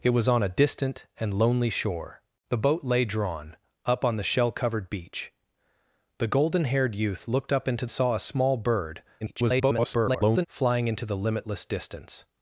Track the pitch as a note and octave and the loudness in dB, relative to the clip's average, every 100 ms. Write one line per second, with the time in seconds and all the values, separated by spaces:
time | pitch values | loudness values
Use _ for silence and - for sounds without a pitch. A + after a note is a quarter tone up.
0 | B2 A#2+ A2+ A#2+ G2+ F2+ C#3+ - C3+ - | 4 4 4 2 2 2 2 2 -4 -6
1 | - - G#2+ G2 A#2 B2 A#2+ - G#2+ E2+ | -14 -6 -2 2 4 4 0 0 -2 -4
2 | D#2 - _ _ _ A#2 C#3 E3 C3 B2 | -8 -16 _ _ _ 0 2 0 0 0
3 | A#2 G#2+ G2 D#2+ D#2 - _ _ - B2 | 0 -2 -2 -4 -10 -20 _ _ -2 0
4 | B2+ A2 G2 - A#2+ - A#2+ A2 F#2+ F#2+ | 0 0 0 0 0 0 -2 -2 -4 -8
5 | E2+ - - _ _ _ _ _ _ _ | -8 -12 -12 _ _ _ _ _ _ _
6 | _ _ A2+ C3+ D#3+ F3 C#3 C3+ B2+ G2+ | _ _ 0 2 2 2 0 0 0 0
7 | G#2+ F#2 - B2 - C#3 - A#2+ A#2+ - | -2 -2 -2 -2 0 -2 0 -2 -2 0
8 | B2+ G#2+ - C3 C3 B2+ A2 A2 D#2+ D#2 | 0 0 0 0 0 0 0 0 -2 -10
9 | _ _ A2 - A#2+ B2+ C3 A#2 A#2 A#2+ | _ _ -10 0 2 2 2 2 0 0
10 | A2 B2+ G#2 A2+ F3 - B2+ B2 A#2 A2 | 2 4 4 2 0 -2 0 2 0 -2
11 | G#2+ G2 G#2+ A2 G#2+ G2+ - F#2 - D#2+ | -4 -2 0 -2 -4 -6 -4 -4 -4 -8
12 | - - - _ | -10 -10 -12 _